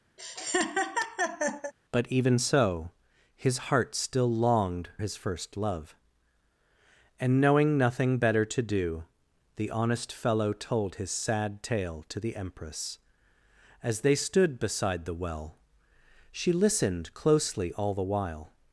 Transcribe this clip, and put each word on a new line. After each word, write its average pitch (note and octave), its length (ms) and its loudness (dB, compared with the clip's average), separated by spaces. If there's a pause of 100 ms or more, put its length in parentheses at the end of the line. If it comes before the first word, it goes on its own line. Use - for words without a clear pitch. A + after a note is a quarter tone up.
(1900)
But A#2+ 200 0
even B2+ 280 4
so F#2 540 2 (480)
his B2+ 180 0
heart - 360 0
still B2 360 0
longed A2 600 2 (100)
his G#2 160 -6
first - 400 -8
love, F#2 400 -4 (1200)
and B2+ 220 4
knowing D3 360 6
nothing B2+ 400 2
better A2 280 4
to - 180 -2
do, F2+ 400 -2 (540)
the G#2+ 140 -4
honest A#2 420 -2
fellow A2 400 0
told G#2 420 -2
his F#2+ 160 -6
sad G#2+ 500 -2
tale E2+ 480 -4
to G#2 120 -8
the A2+ 160 -6
empress, - 640 -10 (800)
as A#2 200 -2
they C#3+ 120 6
stood D#3+ 440 2
beside F#2+ 460 -2
the F2 100 -6
well. D#2+ 420 -6 (760)
She - 220 -2
listened B2+ 600 2
closely D3 600 2
all G#2 200 -2
the F#2+ 100 -2
while. F#2 500 -4 (200)